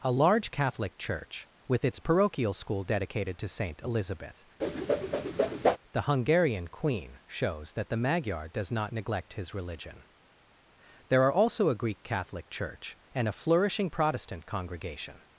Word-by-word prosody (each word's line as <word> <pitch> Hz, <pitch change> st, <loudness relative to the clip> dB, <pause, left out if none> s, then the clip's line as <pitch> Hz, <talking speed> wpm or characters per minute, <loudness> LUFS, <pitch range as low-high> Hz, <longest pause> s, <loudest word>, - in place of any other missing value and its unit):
A 130 Hz, 0 st, +2 dB
large 205 Hz, +9 st, +6 dB
Catholic 140 Hz, -3 st, -1 dB
church, -, -, -5 dB, 0.2 s
with 125 Hz, +1 st, +2 dB
its 130 Hz, -, 0 dB
parochial 165 Hz, -, +3 dB
school 100 Hz, 0 st, -2 dB
dedicated 95 Hz, -1 st, -2 dB
to 105 Hz, -, -5 dB
Saint 90 Hz, -6 st, -2 dB
Elizabeth, 110 Hz, -5 st, -4 dB, 1.4 s
the -, -, 0 dB
Hungarian 145 Hz, -, +4 dB
queen, -, -, -3 dB
shows 75 Hz, +1 st, -3 dB
that 110 Hz, -, -4 dB
the 115 Hz, -, -1 dB
Magyar 125 Hz, -, 0 dB
does 95 Hz, +4 st, -4 dB
not 110 Hz, -2 st, -2 dB
neglect 110 Hz, -4 st, -4 dB
his 95 Hz, -2 st, -8 dB
religion. 90 Hz, -4 st, -9 dB, 1.1 s
There 130 Hz, 0 st, +7 dB
are 135 Hz, +1 st, +6 dB
also 215 Hz, +2 st, +5 dB
a 115 Hz, -, -1 dB
Greek 110 Hz, -4 st, -3 dB
Catholic -, -, -5 dB
church -, -, -6 dB, 0.2 s
and 120 Hz, -4 st, +1 dB
a 105 Hz, -, 0 dB
flourishing 185 Hz, +3 st, +3 dB
Protestant 155 Hz, -, -1 dB
congregation. 90 Hz, -5 st, -7 dB
115 Hz, 140 wpm, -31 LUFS, 95-145 Hz, 1.4 s, There